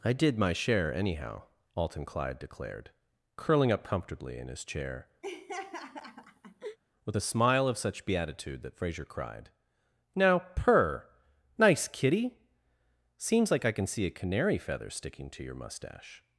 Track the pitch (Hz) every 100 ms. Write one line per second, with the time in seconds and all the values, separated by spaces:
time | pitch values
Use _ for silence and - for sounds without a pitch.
0 | 110 131 156 113 95 85 - 107 78 67
1 | 101 78 58 53 - _ _ - 82 80
2 | 71 - 67 65 - - 60 50 - _
3 | _ _ _ - - 151 131 101 - 95
4 | - - 67 62 62 - - 78 67 65
5 | - _ 392 339 - 403 381 330 285 285
6 | 254 - - _ 196 _ 427 - _ _
7 | - 104 - 113 120 131 135 117 107 -
8 | - 90 80 - - 65 65 _ 87 80
9 | 71 - 60 55 - _ _ _ _ _
10 | _ 185 190 180 180 - - 208 87 67
11 | - _ _ _ _ - 220 156 - -
12 | 135 196 240 - _ _ _ _ _ _
13 | _ _ - 226 220 135 120 104 95 -
14 | 90 - 92 98 196 110 - 65 52 -
15 | 71 - 69 - 65 64 58 - - 50
16 | - - _